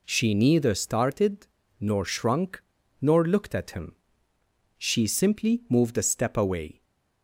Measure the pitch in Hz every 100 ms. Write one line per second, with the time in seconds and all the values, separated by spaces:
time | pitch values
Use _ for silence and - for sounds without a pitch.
0 | - - 113 101 127 165 135 98 - 110
1 | 127 - 208 202 _ _ _ _ 104 101
2 | 95 - 117 135 185 - _ _ _ _
3 | 135 165 165 202 - 98 - 95 80 _
4 | _ _ _ _ _ _ _ _ - -
5 | 107 - 190 208 220 233 - 120 120 110
6 | 101 - 120 - 98 90 76 - _ _
7 | _ _